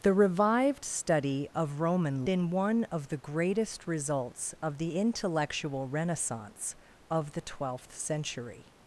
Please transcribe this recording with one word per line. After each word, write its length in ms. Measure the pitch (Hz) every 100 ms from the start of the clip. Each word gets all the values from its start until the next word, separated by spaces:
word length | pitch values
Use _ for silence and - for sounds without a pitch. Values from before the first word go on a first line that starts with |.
The 100 | 202
revived 680 | 190 202 175 208 233 269 277
study 640 | - - - 156 139 135 143
of 260 | - 156 143
Roman 460 | 165 180 156 135
been 260 | 127 185 170
one 340 | 180 202 226 226
of 180 | 170 139
the 80 | 147
greatest 720 | 143 151 175 202 220 - -
results 680 | 160 143 139 123 - - -
of 160 | 156 147
the 200 | 165 165
intellectual 880 | 226 233 196 160 147 - 156 135 131
renaissance 880 | 147 170 156 - 113 104 - - - - - -
of 240 | 160 147
the 80 | 170
twelfth 560 | - - 135 127 - -
century. 720 | - 151 151 - 120 90 - -